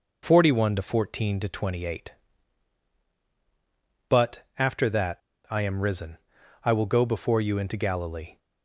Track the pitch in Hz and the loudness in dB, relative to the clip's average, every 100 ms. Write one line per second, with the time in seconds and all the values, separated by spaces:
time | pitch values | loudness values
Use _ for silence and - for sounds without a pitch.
0 | _ _ - 170 165 117 110 101 - 117 | _ _ 4 6 6 4 2 0 -2 -2
1 | 104 - 107 98 101 - 98 87 87 82 | -2 -4 -4 -2 -6 -4 -6 -4 -6 -8
2 | - - _ _ _ _ _ _ _ _ | -12 -20 _ _ _ _ _ _ _ _
3 | _ _ _ _ _ _ _ _ _ _ | _ _ _ _ _ _ _ _ _ _
4 | _ 127 120 - _ - 131 - 120 104 | _ 4 4 -4 _ -2 -2 0 0 0
5 | 90 87 _ _ _ 107 101 98 101 90 | -2 -6 _ _ _ -4 -2 -2 -2 -2
6 | 82 82 _ _ - _ 123 110 104 120 | -8 -14 _ _ -20 _ 0 0 2 0
7 | 120 113 - 113 107 101 98 104 101 92 | 2 -2 0 0 0 -2 -4 -2 -2 -2
8 | 85 82 78 _ _ _ | -6 -8 -12 _ _ _